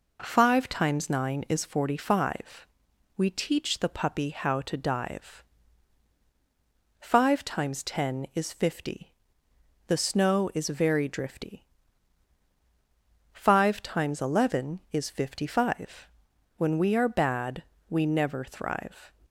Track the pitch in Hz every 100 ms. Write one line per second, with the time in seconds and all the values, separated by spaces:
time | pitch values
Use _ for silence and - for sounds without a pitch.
0 | _ - - - 240 247 254 - 156 147
1 | - 139 131 139 - 160 - 147 143 143
2 | - 202 147 - - - - _ _ _
3 | _ - 190 - - 294 - - 175 -
4 | 151 - 143 - 143 135 139 143 139 123
5 | 120 - - - _ _ _ _ _ _
6 | _ _ _ _ _ _ _ _ _ _
7 | - 240 262 277 - - 143 135 - -
8 | 139 131 139 - 160 - 170 - - -
9 | - _ _ _ _ _ _ _ - 170
10 | - 202 190 196 190 156 156 143 160 156
11 | 143 - 135 - - - _ _ _ _
12 | _ _ _ _ _ _ _ _ _ _
13 | _ _ _ - - 196 202 208 - 170
14 | 147 147 135 165 247 135 135 180 _ 156
15 | - - 135 - 151 - 240 - - -
16 | - _ _ _ _ _ 160 156 190 220
17 | 240 220 143 123 123 139 - _ _ 165
18 | 156 156 147 131 131 - - - - -
19 | - _ _